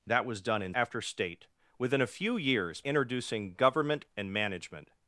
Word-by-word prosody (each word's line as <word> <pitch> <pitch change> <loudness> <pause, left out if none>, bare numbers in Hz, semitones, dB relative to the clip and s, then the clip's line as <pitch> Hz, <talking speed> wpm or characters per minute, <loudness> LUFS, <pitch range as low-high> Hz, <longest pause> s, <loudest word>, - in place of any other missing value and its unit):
That 125 +3 +4
was 115 -5 -6
done 110 +1 +1
in 95 -1 -6
after - - 0
state, 85 -1 -4 0.3
within 130 +2 +2
a 125 - +4
few 225 - -1
years, 135 - +1
introducing 125 -8 -1
government 145 - +3
and 100 -1 -5
management. 105 -4 -3
125 Hz, 165 wpm, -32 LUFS, 100-140 Hz, 0.3 s, That